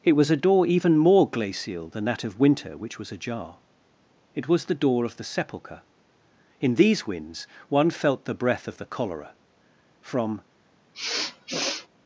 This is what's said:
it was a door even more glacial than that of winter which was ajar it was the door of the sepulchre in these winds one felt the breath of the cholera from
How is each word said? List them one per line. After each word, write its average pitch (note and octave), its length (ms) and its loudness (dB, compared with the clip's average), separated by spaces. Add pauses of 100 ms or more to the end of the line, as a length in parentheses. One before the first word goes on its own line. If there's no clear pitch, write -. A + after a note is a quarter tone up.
it D#3+ 120 6
was D3 160 4
a D#3+ 60 4
door F#3 280 4
even F3 320 4
more E3+ 320 6
glacial F#2+ 580 -6
than G#2+ 180 -8
that A#2+ 180 -2
of G2+ 160 -8
winter B2+ 360 4
which F#2+ 220 -12
was - 140 -12
ajar G2+ 480 -12 (760)
it C#3 140 -8
was E3+ 180 2
the F3 100 -4
door B2+ 300 2
of A2+ 120 -8
the A#2 60 -12
sepulchre - 600 -8 (760)
in B2+ 160 2
these G#3 300 4
winds E2 400 -10 (240)
one D3 220 2
felt - 340 -2
the B2 100 -6
breath A#2+ 320 -2
of G#2 100 -12
the G#2 80 -12
cholera E2+ 500 -8 (640)
from A2 420 -6 (1600)